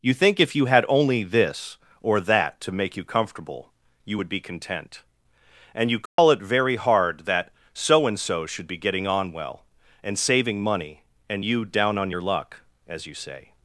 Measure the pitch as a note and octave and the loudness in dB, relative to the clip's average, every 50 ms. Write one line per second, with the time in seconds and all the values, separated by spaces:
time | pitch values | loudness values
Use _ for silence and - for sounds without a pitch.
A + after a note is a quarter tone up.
0 | - B2+ C3 - F#3 G3+ G3+ F#3+ E3+ - - D3+ C3+ B2 C3 B2 A2+ - C#3 C#3+ | 0 0 2 4 4 4 6 4 2 2 4 0 2 6 6 6 6 6 2 2
1 | D3 C3+ B2+ A#2 G2+ F2 F#2+ A#2+ G2+ D#2 C#2 - - - - _ _ _ _ _ | 4 2 0 -2 -2 0 2 2 2 2 0 -8 -14 -14 -16 _ _ _ _ _
2 | - A2 G#2+ G#2 F2+ G2 A2 G#2 E2 D2 - _ - - F#2 F#2+ G2 F#2 - F#2+ | -2 0 0 2 4 4 4 4 2 0 -6 _ -10 -8 -4 -4 -4 -4 -6 -10
3 | E2+ - - A#2 A2 - - - D#2+ D2+ C#2 B1 - _ _ _ _ _ _ _ | -12 -2 -2 -2 -2 -2 -8 -16 -14 -12 -14 -14 -16 _ _ _ _ _ _ _
4 | _ G2 G#2 G#2 F#2+ E2+ G2 F#2+ - - F2 E2 - - F#2 E2 - - - - | _ -8 -6 -6 -4 -4 -6 -8 -8 -10 -12 -12 -8 -8 -8 -8 -10 -14 -20 -20
5 | _ _ _ _ _ _ _ _ _ _ _ - - _ _ - A#2 A#2+ A#2+ A2 | _ _ _ _ _ _ _ _ _ _ _ -20 -20 _ _ -2 -2 0 -2 -4
6 | - - _ - E3+ D#3+ D3 F2+ G2 F#2+ B2 B2+ C3 C3 B2+ G#2+ - B2 A2+ G2+ | -6 -2 _ 6 6 6 6 4 2 0 0 2 2 0 -2 0 2 4 4 4
7 | F2+ F2 E2 D#2 E2 G2 F#2 F2 F2 - _ _ _ _ _ - - - D#3 D#3 | 4 0 -2 -6 -4 -2 -2 -2 -2 -6 _ _ _ _ _ -8 2 4 4 6
8 | D3 A#2+ G#2 F#2+ - - F#2 E2 D#2+ D#2 - - F2 D#2+ F#2 E2 F2 G2+ F#2 F#2+ | 6 2 -2 -4 -4 -2 -2 -2 -4 -6 -10 -12 -10 -10 -10 -4 -4 -2 -2 -2
9 | F#2+ G2 F#2+ G2 F#2+ F2+ D#2 E2 D2+ B1 - - _ _ _ _ _ _ _ _ | -2 -2 -2 -2 -2 -4 -8 -10 -10 -10 -12 -14 _ _ _ _ _ _ _ _
10 | - G2+ G2+ F#2+ - - B2+ B2+ A#2+ A#2 G#2 G2+ G2+ G#2+ G#2 F#2 D#2 D2+ D2+ _ | -10 -8 -6 -4 0 2 2 2 2 0 -4 -2 -2 -2 -2 -2 -4 -10 -14 _
11 | _ _ _ _ _ _ G#2 G2 G2 A2 A#2+ A#2 A2 G2 - G#2 G#2 G#2 G#2 G2+ | _ _ _ _ _ _ -8 -6 -2 -2 -2 -2 -4 -2 -2 0 0 0 0 -2
12 | F#2+ F#2+ F2+ F2+ F2+ G2 F#2+ D#2 - _ - - _ _ _ _ _ - - A#2 | -4 -4 -4 -6 -4 -2 -4 -4 -4 _ -20 -20 _ _ _ _ _ -12 -12 -12
13 | - D3 D3 - - - C2+ C2 - _ _ _ | -12 -14 -14 -14 -14 -14 -14 -16 -18 _ _ _